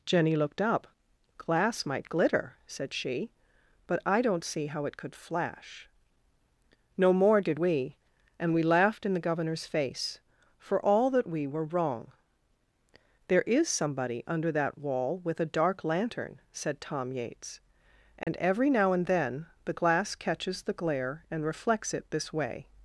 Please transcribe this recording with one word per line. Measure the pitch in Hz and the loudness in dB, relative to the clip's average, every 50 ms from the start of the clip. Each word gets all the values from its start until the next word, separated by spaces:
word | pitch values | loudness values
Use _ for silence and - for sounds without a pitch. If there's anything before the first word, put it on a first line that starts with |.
| _ | _
Jenny | - 180 175 160 160 160 | 2 4 4 4 4 4
looked | 151 151 147 _ - | 2 0 0 _ -2
up. | 196 226 208 135 - - _ _ _ _ _ _ _ _ _ | 0 0 0 0 -2 -8 _ _ _ _ _ _ _ _ _
"Glass | - - - 165 165 190 226 220 - - | -12 -4 0 2 2 2 0 0 -4 -6
might | 151 135 120 - - | -4 -4 -4 -6 -2
glitter," | - 165 208 302 - 143 - - - _ _ | 0 2 2 4 2 0 -2 -4 -18 _ _
said | - - - 143 131 - | -16 -10 -10 -8 -6 -6
she, | - - 143 123 139 214 240 _ _ _ _ _ _ _ _ _ _ _ | -6 -6 -4 -4 -4 -6 -8 _ _ _ _ _ _ _ _ _ _ _
"but | - 175 - - | -4 -4 -2 0
I | 175 190 226 | 2 2 2
don't | 247 233 185 170 - | 2 2 0 0 -4
see | - - 165 147 | -6 -6 -6 -6
how | 147 147 156 143 | -4 -4 -4 -4
it | 139 - | -6 -6
could | - - 151 - | -8 -14 -14 -14
flash." | - - - 165 175 156 117 - - - - - - - _ _ _ _ _ _ _ _ _ _ _ _ _ _ _ _ _ _ _ _ _ _ | -14 -12 -6 -4 -2 -2 -4 -6 -12 -18 -18 -18 -18 -20 _ _ _ _ _ _ _ _ _ _ _ _ _ _ _ _ _ _ _ _ _ _
"No | - 185 185 185 | 4 4 4 6
more | 185 190 208 220 208 | 6 6 6 6 4
did | 185 170 151 | 4 2 0
we, | 147 175 180 165 139 127 151 - _ _ _ _ _ _ _ _ - | 2 2 2 2 0 0 -4 -8 _ _ _ _ _ _ _ _ -4
and | 170 170 165 | 0 2 2
we | 165 160 | 2 4
laughed | 160 170 170 190 214 214 - - | 4 6 6 4 4 2 -2 -4
in | 208 190 | -2 -2
the | 175 | 0
governor's | 160 175 165 170 165 160 160 160 - | 0 -2 -2 0 -2 -4 -4 -6 -6
face; | - - 156 139 120 - - - - - - _ _ _ _ _ _ _ | -4 -2 -2 -2 -2 -4 -8 -8 -10 -10 -14 _ _ _ _ _ _ _
for | _ - - 196 - - | _ -4 -2 -2 0 4
all | 208 202 214 247 269 | 4 4 4 4 2
that | 262 247 - | 2 0 0
we | 165 165 156 143 | 0 -4 -4 -4
were | 135 139 156 160 | -4 -4 -4 -4
wrong. | 151 165 180 170 151 123 110 - - - _ _ _ _ _ _ _ _ _ _ _ _ _ _ _ _ - _ _ _ _ _ | -2 0 0 0 0 -2 -4 -8 -16 -20 _ _ _ _ _ _ _ _ _ _ _ _ _ _ _ _ -20 _ _ _ _ _
'There | - 185 180 - | 2 2 2 4
is | - 220 294 330 - | 4 2 2 2 0
somebody | - - 170 147 139 135 127 120 117 120 - | 0 -2 -2 -2 -2 -4 -4 -4 -6 -8 -6
under | - 165 160 156 165 | -4 -4 -2 -2 0
that | 147 151 143 131 - | 0 0 0 0 -4
wall | 156 143 143 131 127 127 131 170 | -6 -6 -2 -2 -2 -2 -2 -4
with | 185 175 170 156 - | -4 -4 -6 -2 -2
a | 165 | -4
dark | 156 - 160 156 180 190 - - | -2 0 2 2 2 0 -2 -2
lantern,' | 160 160 175 226 233 - - 113 - - - _ _ _ | -2 0 0 0 -2 -4 -6 -8 -10 -12 -18 _ _ _
said | - - 160 143 _ | -6 -6 -6 -6 _
Tom | - - 160 139 127 127 | -8 -6 -4 -4 -4 -4
Yates, | 131 127 120 - - _ - - - - _ _ _ _ _ _ _ _ _ _ _ - | -4 -6 -6 -6 -10 _ -16 -16 -16 -18 _ _ _ _ _ _ _ _ _ _ _ -6
'and | - 165 160 | -4 -4 -2
every | - - 180 190 220 262 294 | 0 2 2 2 4 4 4
now | 269 220 196 190 185 | 4 4 4 4 4
and | 180 175 | 2 2
then | - 185 175 147 120 120 143 165 - _ _ _ | 2 2 2 2 0 -4 -6 -10 -14 _ _ _
the | - 160 | -6 -4
glass | - 175 170 165 170 202 - - | 0 2 2 4 2 0 -2 -8
catches | _ - 185 165 - - 190 185 - - | _ -2 -2 -2 -2 -4 -6 -6 -4 -6
the | - 202 | -6 -4
glare | - 180 160 147 131 127 127 143 160 - _ | -2 -2 0 0 0 -2 -4 -6 -8 -10 _
and | 165 160 151 | -4 -2 -2
reflects | 156 156 - - 233 226 214 - - - | -4 -4 -2 2 2 2 2 0 -4 -6
it | - - _ | -6 -6 _
this | - 156 - - - | -4 -4 -4 -2 -4
way.' | 156 143 117 - 139 139 _ - - | -2 -2 -2 -6 -10 -12 _ -20 -20